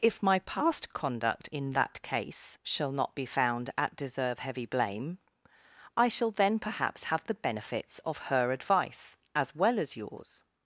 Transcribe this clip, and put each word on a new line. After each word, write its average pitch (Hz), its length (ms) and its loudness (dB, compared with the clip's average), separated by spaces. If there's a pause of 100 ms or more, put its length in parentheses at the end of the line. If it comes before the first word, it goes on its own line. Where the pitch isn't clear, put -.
If 226 220 2
my 190 160 6
past - 540 0
conduct 117 580 -2
in 139 220 -2
that - 300 0
case - 580 -6
shall - 300 -2
not 139 240 -2
be 139 100 -4
found 120 520 2
at - 180 -2
deserve 127 440 -2
heavy 127 280 -6
blame, 123 500 -2 (800)
I 240 120 6
shall 233 220 2
then 208 300 4
perhaps - 460 -2
have - 180 0
the - 100 -4
benefits - 720 -4
of - 240 -6
her 127 220 4
advice, - 680 0 (180)
as 147 200 0
well 214 240 2
as 156 180 -2
yours. - 460 -10 (240)